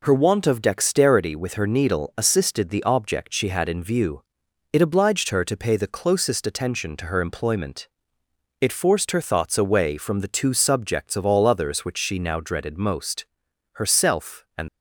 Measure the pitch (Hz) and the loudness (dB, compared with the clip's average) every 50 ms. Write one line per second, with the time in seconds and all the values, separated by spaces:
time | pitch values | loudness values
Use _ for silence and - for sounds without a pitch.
0 | - 143 139 135 147 175 202 208 185 156 131 113 107 110 95 - - - - - | 4 4 4 6 6 4 4 4 2 0 0 2 0 0 0 0 -2 0 4 4
1 | 139 139 131 104 85 82 76 78 90 90 - 107 104 101 110 135 143 117 92 76 | 6 6 6 4 4 0 -6 -6 -8 -6 -2 -2 -2 0 2 2 2 2 0 0
2 | 73 - _ - 113 - - 185 185 - - 117 101 82 101 101 - 110 127 127 | -2 -6 _ 0 0 2 2 2 2 0 -2 -2 -2 0 -2 -2 0 2 0 0
3 | 107 - - 69 - - - - 110 98 90 90 82 82 85 87 82 90 117 123 | 0 -2 -4 -4 -4 -6 -6 -4 -4 -2 -2 -2 -2 -2 -4 -6 -6 -4 -2 0
4 | 110 82 71 - _ _ _ _ _ _ _ _ _ _ - 151 170 156 160 185 | 0 -2 -2 -8 _ _ _ _ _ _ _ _ _ _ 2 2 2 4 4 2
5 | 202 214 208 - - - 107 92 87 - 107 - - 120 110 98 104 - - - | 4 4 2 0 -2 -2 -2 -2 -2 -2 -4 -4 0 0 0 0 0 -4 -6 -4
6 | - 170 185 180 - - 120 - - 107 - - 131 127 120 - - 82 76 - | 0 0 0 2 0 -2 -2 -2 -4 -6 -6 -4 -4 -4 -4 -4 -6 -8 -10 -10
7 | - 82 95 90 87 85 - - - 117 113 101 78 67 65 - - _ _ _ | -8 -4 -2 -2 -2 -2 -4 -4 -2 -2 0 -2 -4 -8 -10 -14 -18 _ _ _
8 | _ _ _ _ _ _ _ _ _ _ _ _ - 131 - - - 180 202 196 | _ _ _ _ _ _ _ _ _ _ _ _ -2 -2 0 0 2 2 2 2
9 | - - - 175 - - - 87 82 - - - 101 95 104 101 87 73 73 76 | 0 -2 -2 -4 -2 0 0 0 0 0 0 0 2 2 2 2 2 0 -4 -6
10 | - - 104 101 95 - - - - 135 127 - - - 139 127 107 - - - | -6 -4 -4 -4 -4 -4 -4 -2 -2 0 2 2 2 2 2 0 0 -4 -4 -4
11 | - _ - 101 90 101 101 101 104 120 120 85 78 73 73 - - 87 - - | -4 _ -6 -2 0 2 4 4 4 4 2 2 -2 -4 -4 -6 -6 -6 -6 -6
12 | - - 98 90 87 85 80 82 80 - 87 76 73 78 76 85 104 104 90 73 | -6 -4 -4 -4 -2 -2 -4 -4 -4 -6 -6 -6 -6 -8 -6 -4 -2 -2 -2 -4
13 | - - - - - _ _ _ _ _ _ _ _ _ _ - 110 - - - | -6 -8 -8 -8 -10 _ _ _ _ _ _ _ _ _ _ -6 0 2 2 2
14 | - 175 107 78 - - - - _ _ _ - 82 78 _ _ | 4 2 0 0 -4 -10 -20 -20 _ _ _ -10 -10 -10 _ _